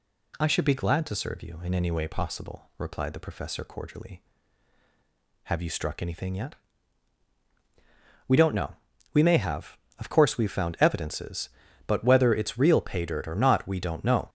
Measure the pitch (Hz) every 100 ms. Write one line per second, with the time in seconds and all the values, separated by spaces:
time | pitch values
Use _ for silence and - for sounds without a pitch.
0 | _ _ _ - 156 - 147 135 95 147
1 | 156 101 - 80 82 82 87 90 87 82
2 | 78 - 85 - - - _ _ 78 -
3 | 73 76 - - 76 - - - - -
4 | - 92 _ _ _ _ _ _ _ _
5 | _ _ _ _ - 85 85 - 80 -
6 | 87 82 92 92 135 - _ _ _ _
7 | _ _ _ _ _ _ _ _ _ _
8 | _ _ - 131 160 107 73 - _ _
9 | _ 147 165 123 95 76 - - _ -
10 | - - 147 - 104 - 87 85 160 -
11 | 78 - 82 - - _ _ _ - 104
12 | - 127 123 113 104 117 156 135 - 90
13 | 82 78 - 87 131 113 - 92 85 80
14 | 113 120 -